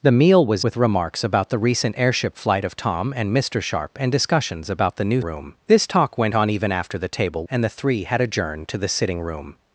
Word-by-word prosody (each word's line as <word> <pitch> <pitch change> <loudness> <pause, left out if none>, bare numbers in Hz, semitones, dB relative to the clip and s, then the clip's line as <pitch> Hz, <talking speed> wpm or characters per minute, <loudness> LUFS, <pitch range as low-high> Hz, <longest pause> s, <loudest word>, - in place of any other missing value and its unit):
The 140 - +6
meal 170 +9 +7
was 110 - 0
with 115 - -1
remarks 100 -9 +1
about 95 -1 0
the 125 - -1
recent 120 -1 +1
airship 125 -1 +1
flight - - 0
of - - -6
Tom 135 +2 -3
and 110 -2 -2
Mister 135 0 0
Sharp, - - -5
and 130 -2 -1
discussions 140 - 0
about - - -1
the 105 - -2
new 125 +5 +1
room. 75 - -8
This 220 -1 +6
talk 180 -10 +1
went 115 -2 +1
on 105 -1 +3
even 105 -1 -1
after 90 -1 -4
the - - -5
table 80 - -3
and 125 -2 -1
the 110 - +1
three 125 0 -2
had 120 +5 -2
adjourned 80 -10 -3
to - - -5
the - - -3
sitting 90 -2 -1
room. 75 -4 -9
115 Hz, 235 wpm, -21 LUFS, 90-130 Hz, -, meal